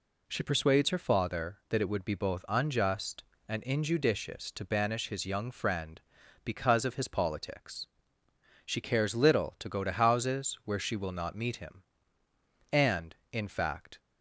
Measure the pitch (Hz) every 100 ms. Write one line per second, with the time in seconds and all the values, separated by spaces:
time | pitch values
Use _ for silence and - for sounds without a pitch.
0 | _ _ _ - 147 143 143 139 143 180
1 | - 101 90 85 82 101 _ 110 95 101
2 | 92 98 98 90 - 110 147 120 98 95
3 | - - _ _ - 110 123 143 151 170
4 | 135 104 - - - - 101 104 104 113
5 | - 101 95 98 117 - 107 87 80 80
6 | _ _ - _ - - 131 117 123 127
7 | 127 - 85 78 - - - - - _
8 | _ _ _ _ _ - - 117 - 117
9 | 107 113 147 123 78 - 101 98 95 90
10 | 117 120 123 135 135 - - 101 - 107
11 | 95 90 85 101 120 - 101 95 _ _
12 | _ _ _ _ _ _ _ 147 135 90
13 | 82 - _ 113 104 - 80 71 - -
14 | _ _